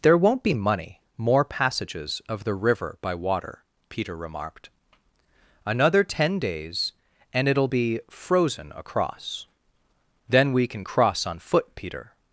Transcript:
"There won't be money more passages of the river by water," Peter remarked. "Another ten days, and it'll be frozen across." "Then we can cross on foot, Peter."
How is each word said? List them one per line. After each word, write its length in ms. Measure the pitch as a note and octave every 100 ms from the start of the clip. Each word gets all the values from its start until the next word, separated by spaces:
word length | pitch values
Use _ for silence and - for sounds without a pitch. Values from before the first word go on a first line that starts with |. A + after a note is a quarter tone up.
"There 140 | D3+ E3+
won't 240 | F#3+ B3+
be 120 | G#3+
money 480 | B2 G2+ G2 D#2+ - _ -
more 280 | A2+ C3
passages 760 | C#3+ - C3 - - E2+ D2+ - -
of 160 | A2
the 120 | A2
river 420 | G2 A2+ A#2 E2 -
by 120 | F#2+
water," 500 | F2+ F#2 F#2+ E2 - _ _ _
Peter 280 | - G#2 E2
remarked. 520 | E2 D#2 D#2 - - _ _ _ _ _ _ _ _ _
"Another 380 | G#2 A#2 D3+ G3
ten 360 | G3 - D#3 G3
days, 540 | A#2 D#2+ D#2+ F2 - _ _ _ _
and 160 | B2+ C#3
it'll 200 | C#3
be 340 | C3+ B2+ A#2 A2+ -
frozen 640 | - - F3+ E3 - D2+
across." 720 | - - A2 F2 - - - - _ _ _ _ _ _ _ -
"Then 240 | B2+ C#3
we 140 | B2+ B2
can 180 | A2
cross 420 | F#2 - A2+ G#2 F#2+
on 120 | E2+
foot, 360 | - F3 -
Peter." 380 | - F2 - - _ _